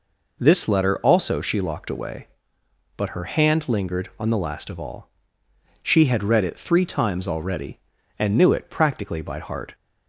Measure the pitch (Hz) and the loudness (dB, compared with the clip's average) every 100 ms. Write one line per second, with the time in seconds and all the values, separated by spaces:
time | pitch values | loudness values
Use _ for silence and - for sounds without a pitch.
0 | _ _ _ _ 123 180 - 98 95 95 | _ _ _ _ 4 4 2 2 2 2
1 | 120 180 - 76 - 104 92 76 - 65 | 4 2 2 -2 -2 -2 -2 -6 -8 -8
2 | 55 - - _ _ _ _ _ _ - | -8 -10 -16 _ _ _ _ _ _ -6
3 | 101 90 87 - 156 156 139 107 95 90 | -4 -4 -4 2 2 2 0 0 0 -4
4 | 90 - 110 113 80 73 - 85 67 - | -6 -4 -2 0 -2 -6 -10 -10 -10 -12
5 | - _ _ _ _ _ _ _ - 165 | -18 _ _ _ _ _ _ _ 0 4
6 | 143 117 101 113 90 - - 175 180 - | 4 2 2 2 2 -6 0 0 0 -2
7 | 110 92 92 80 90 87 69 - _ _ | -2 -2 -4 -4 -4 -6 -8 -12 _ _
8 | _ _ 104 107 170 92 - - 151 - | _ _ 0 4 4 2 -4 -2 -2 -2
9 | - 82 76 73 - 71 - - _ _ | -6 -6 -6 -10 -8 -10 -10 -18 _ _